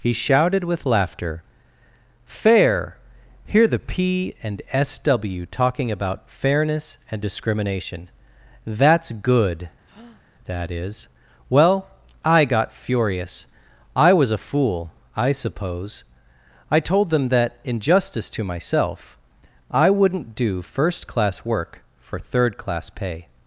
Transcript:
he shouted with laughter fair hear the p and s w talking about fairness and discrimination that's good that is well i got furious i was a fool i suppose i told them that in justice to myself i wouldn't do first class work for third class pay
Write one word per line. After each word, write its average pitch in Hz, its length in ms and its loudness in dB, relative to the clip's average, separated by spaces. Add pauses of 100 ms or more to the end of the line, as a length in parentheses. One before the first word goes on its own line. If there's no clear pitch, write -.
he 123 120 0
shouted 170 500 2
with 175 240 -4
laughter 87 560 0 (800)
fair 120 720 2 (480)
hear 220 220 4
the 127 100 0
p 185 640 -2
and 101 180 -6 (140)
s 143 240 -2
w 101 480 -2
talking 127 460 -2
about 98 360 -6
fairness 151 720 -2 (140)
and 107 100 -6
discrimination 98 880 -4 (560)
that's 139 460 2
good 101 580 0 (760)
that 87 220 -4
is 87 380 -8 (420)
well 175 380 4 (380)
i 160 180 4
got 117 320 0
furious 101 720 -2 (500)
i 151 160 6
was 143 220 4
a 104 40 0
fool 95 540 -2 (260)
i 120 140 0
suppose 98 720 -6 (720)
i 160 80 4
told 185 300 0
them 139 180 2
that 120 340 2
in 120 160 -4
justice 139 520 0
to - 120 -6
myself 87 720 -2 (540)
i 147 200 4
wouldn't 190 440 0
do 98 280 0
first - 440 -2
class - 380 -2
work 107 400 -4 (180)
for - 160 -8
third 123 400 0
class 85 320 -6
pay 85 380 -8 (180)